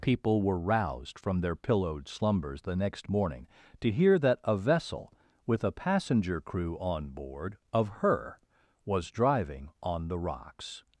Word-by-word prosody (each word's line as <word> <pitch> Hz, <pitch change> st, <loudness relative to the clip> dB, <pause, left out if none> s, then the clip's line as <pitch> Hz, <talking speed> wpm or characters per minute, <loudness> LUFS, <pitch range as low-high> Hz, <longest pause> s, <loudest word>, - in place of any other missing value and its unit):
People 110 Hz, -4 st, +3 dB
were 95 Hz, -1 st, +2 dB
roused 90 Hz, -, -1 dB
from 95 Hz, -3 st, -1 dB
their 85 Hz, -1 st, -1 dB
pillowed 85 Hz, -, -1 dB
slumbers 90 Hz, -10 st, -1 dB
the 90 Hz, -2 st, -4 dB
next 100 Hz, +2 st, -3 dB
morning 95 Hz, -11 st, -1 dB, 0.3 s
to 115 Hz, -, +2 dB
hear 190 Hz, -, +7 dB
that 130 Hz, -7 st, +4 dB
a 110 Hz, -, +2 dB
vessel, 155 Hz, -, 0 dB, 0.3 s
with 115 Hz, -1 st, +1 dB
a -, -, +2 dB
passenger 120 Hz, -, +1 dB
crew 85 Hz, -3 st, -4 dB
on 85 Hz, -6 st, -3 dB
board 70 Hz, +9 st, -10 dB
of 115 Hz, -2 st, +2 dB
her, -, -, +1 dB, 0.4 s
was 95 Hz, -4 st, -2 dB
driving 100 Hz, -, +1 dB
on 85 Hz, -2 st, -3 dB
the 90 Hz, 0 st, -3 dB
rocks. 90 Hz, +1 st, -8 dB
95 Hz, 155 wpm, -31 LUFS, 85-110 Hz, 0.4 s, hear